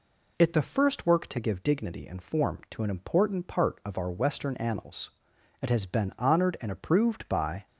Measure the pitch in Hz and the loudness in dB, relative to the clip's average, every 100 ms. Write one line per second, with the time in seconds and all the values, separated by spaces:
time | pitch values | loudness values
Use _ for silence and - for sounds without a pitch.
0 | _ _ _ _ 160 156 - - 277 - | _ _ _ _ 4 4 0 2 2 2
1 | - 170 - 123 113 92 - 143 95 82 | 2 2 2 -4 -2 0 0 0 -2 -8
2 | - 90 - 156 120 80 - - 107 92 | -10 -12 -4 0 0 -2 -12 -4 -4 -4
3 | - 175 208 190 180 - 120 - - 98 | 0 0 2 -2 -4 0 0 0 -8 -4
4 | 90 90 135 - 143 127 117 107 - - | -4 0 -2 -2 -6 -2 -2 -2 -6 -12
5 | - _ _ _ _ _ 131 120 98 117 | -12 _ _ _ _ _ 0 0 2 0
6 | 98 - 127 160 185 175 104 95 - 175 | -2 0 2 4 2 -2 -6 -6 2 2
7 | 233 214 - 90 78 90 - | 2 -2 -2 0 0 -4 -10